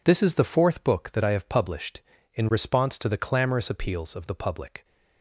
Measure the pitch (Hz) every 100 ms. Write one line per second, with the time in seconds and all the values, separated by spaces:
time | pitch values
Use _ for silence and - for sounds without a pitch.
0 | - 180 190 - 131 - 175 - - 95
1 | - 110 104 104 - 123 90 78 - -
2 | _ _ _ - 110 110 - 127 135 -
3 | 113 104 - 131 131 127 - - - 90
4 | 82 90 85 95 98 85 67 - _ _
5 | _ _